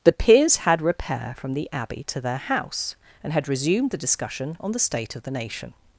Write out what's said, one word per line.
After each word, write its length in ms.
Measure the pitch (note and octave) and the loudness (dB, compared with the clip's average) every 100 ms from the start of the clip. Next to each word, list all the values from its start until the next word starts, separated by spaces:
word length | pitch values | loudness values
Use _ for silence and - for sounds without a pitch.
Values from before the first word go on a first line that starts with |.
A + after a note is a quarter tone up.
The 80 | E3+ | 6
Peers 460 | - - A#3 D#4+ - | 4 8 8 8 2
had 240 | - E3 | 2 2
repair 540 | D#3 - - B2 A#2 B2 | 2 -2 -4 -4 -6 -8
from 180 | C#3 | -6
the 140 | C3+ - | -4 -4
Abbey 300 | C#3 A#2 - C3 | -6 -6 -8 -6
to 140 | C#3 | -6
their 160 | B2 C3 | -4 -6
house, 580 | - B3 - - - - - - | -2 -4 -4 -8 -8 -10 -20 -10
and 120 | D#3 | -2
had 160 | D#3 C#3 | -2 0
resumed 420 | C3+ D3 G3+ C4 | 0 2 2 2
the 60 | D3+ | -2
discussion 580 | - - A2+ - C3+ E3 | -2 -2 -4 -6 -8 -6
on 100 | G3 | -6
the 80 | A#3+ | -2
state 360 | - B2 A#2 A#2+ | -2 -2 -6 -8
of 80 | |
the 80 | C3+ | -6
nation. 420 | C3+ A2+ - - - _ | -6 -6 -8 -12 -16 _